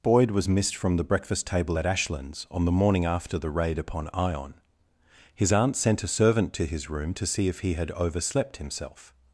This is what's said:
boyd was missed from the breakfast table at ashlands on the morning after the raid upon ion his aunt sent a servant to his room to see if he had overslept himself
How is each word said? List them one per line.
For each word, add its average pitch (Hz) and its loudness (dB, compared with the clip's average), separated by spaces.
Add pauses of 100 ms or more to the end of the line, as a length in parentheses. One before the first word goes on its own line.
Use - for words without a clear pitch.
boyd 117 6
was 98 2
missed 98 2
from 90 2
the 85 2
breakfast - -2
table 87 0
at 80 -2
ashlands 76 -4
on 87 0
the 87 4
morning 98 4
after 85 -2
the 78 -4
raid 82 0
upon 78 -6
ion 80 -4 (800)
his 101 0
aunt 117 2
sent - 2
a 95 -6
servant 110 2
to 87 -2
his 76 -6
room 76 -6
to - -4
see 95 0
if 87 -4
he 92 -2
had 82 -4
overslept 87 -4
himself - -12 (200)